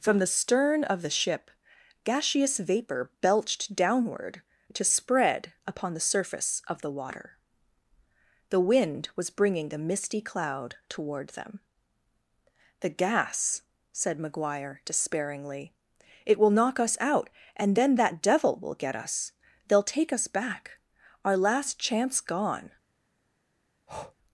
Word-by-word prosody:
From 215 -1 +4
the 185 -2 +2
stern 280 +10 +3
of 195 -9 -2
the 150 - -5
ship - - 0 0.5
gaseous 275 +2 +2
vapor 200 - -3
belched 200 +1 +1
downward 235 - 0 0.3
to - - -3
spread 250 -8 +3
upon 190 -2 -6
the 160 - -8
surface 190 +2 0
of 170 -1 -6
the 155 - -6
water. 140 -2 -10 1.1
The 190 - +2
wind 185 - +2
was 180 -1 -3
bringing 180 -5 0
the 150 - -8
misty 190 +7 -3
cloud 140 -11 -6
toward 145 -4 -7
them. 210 -2 -13 1.2
"The - - -2
gas!" - - +1 0.3
said 165 - -2
McGuire 145 -3 -6
despairingly. 145 -2 -3 0.5
"It 215 -1 +4
will 215 0 +8
knock 230 +5 +3
us 235 -1 +2
out, 285 0 +1 0.3
and 205 -1 +1
then 260 +3 +5
that 220 -9 +2
devil 300 +10 +4
will - - -9
get - - -5
us! - - -4 0.3
They'll 205 0 +6
take 310 +7 -1
us 250 - 0
back! - - -5 0.5
Our 195 0 +3
last 265 +9 +1
chance 250 +3 +1
gone!" - - -4
200 Hz, 130 wpm, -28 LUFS, 160-240 Hz, 1.2 s, will